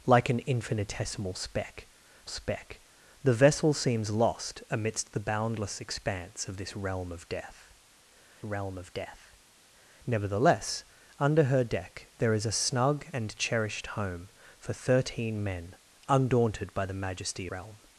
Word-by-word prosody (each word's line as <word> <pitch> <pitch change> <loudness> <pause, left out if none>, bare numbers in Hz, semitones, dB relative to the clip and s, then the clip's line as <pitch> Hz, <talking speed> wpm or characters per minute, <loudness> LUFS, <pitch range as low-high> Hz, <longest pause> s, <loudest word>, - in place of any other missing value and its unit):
Like 125 +2 +8
an 120 - +2
infinitesimal 110 -5 -3
speck - - -6 0.4
speck, - - -6 0.4
the 130 - +6
vessel 145 +5 +7
seems 115 -7 +1
lost 115 +2 +1
amidst 110 0 -1
the - - -2
boundless 110 -1 -2
expanse 95 +3 -5
of 100 - -8
this 95 0 -8
realm 95 -3 -5
of 85 0 -13
death - - -10 0.7
realm 100 -3 -5
of 90 0 -14
death. - - -10 0.7
Nevertheless, 100 -4 +3 0.3
under 150 +3 +6
her 130 -1 +4
deck 115 - -6
there 115 -2 +3
is 110 0 +1
a 115 - -1
snug 135 +8 +3
and 110 -1 -5
cherished 110 0 0
home 95 -3 -6 0.3
for - - -7
thirteen 115 -4 +1
men 95 -2 -6 0.3
undaunted 120 -7 +3
by 100 -1 -2
the 95 - -7
majesty 95 0 -4
realm. 105 +3 -11
110 Hz, 135 wpm, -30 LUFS, 95-120 Hz, 0.7 s, Like